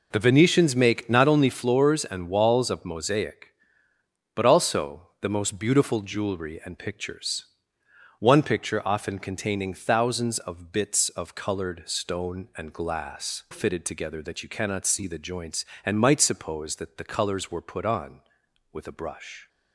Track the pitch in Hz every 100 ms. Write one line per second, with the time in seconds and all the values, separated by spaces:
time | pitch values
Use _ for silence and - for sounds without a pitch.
0 | _ 110 120 135 170 - 165 127 123 113
1 | - 120 139 151 131 - 123 127 143 151
2 | - 95 87 101 110 120 117 95 92 82
3 | 78 104 78 - - _ _ _ _ _
4 | _ _ _ - 113 165 - 92 73 71
5 | - _ 101 104 101 95 113 135 135 113
6 | 98 101 104 90 78 80 90 87 - -
7 | - - - - - _ _ _ _ _
8 | - _ 107 143 - 107 - 107 95 104
9 | - 98 - 92 107 101 95 90 - 113
10 | 120 117 120 113 - 87 85 104 101 -
11 | - - 85 - - 98 92 82 80 -
12 | - 87 90 92 92 - 80 - 82 80
13 | 71 - - - _ - 107 87 - 80
14 | 80 78 78 82 - - 107 95 - -
15 | 95 82 82 90 82 - - - - 107
16 | 120 147 - 113 - 78 78 - 82 -
17 | - - 104 95 - 85 - 92 101 107
18 | 69 69 _ _ _ _ _ 78 76 73
19 | 82 - - - - _ _